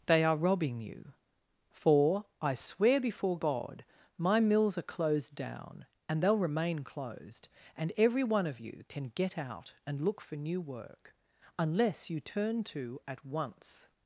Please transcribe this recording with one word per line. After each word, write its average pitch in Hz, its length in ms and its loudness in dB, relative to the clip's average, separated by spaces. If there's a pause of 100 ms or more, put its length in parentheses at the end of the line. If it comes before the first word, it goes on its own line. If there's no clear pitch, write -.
They 160 180 6
are 160 120 4
robbing 156 460 0
you, 113 320 -12 (560)
for, 156 560 4 (160)
I 143 140 4
swear 240 440 2
before 196 380 -2
God, 147 480 -4 (320)
my 190 220 4
mills 214 380 4
are 175 60 -4
closed 151 520 0
down, - 500 -10 (240)
and 160 120 0
they'll 202 160 4
remain 160 460 -2
closed, 113 640 -10 (300)
and 160 200 -2
every 233 260 4
one 214 220 2
of 131 140 -4
you 113 300 -12
can 135 260 -8
get 185 220 -2
out 123 360 -8 (120)
and 143 160 -4
look 196 200 0
for - 140 -12
new 156 240 -4
work - 560 -12 (420)
unless 170 520 0
you 160 100 -2
turn 220 460 -2
to 127 420 -8
at 135 180 -10
once." 135 600 -8 (180)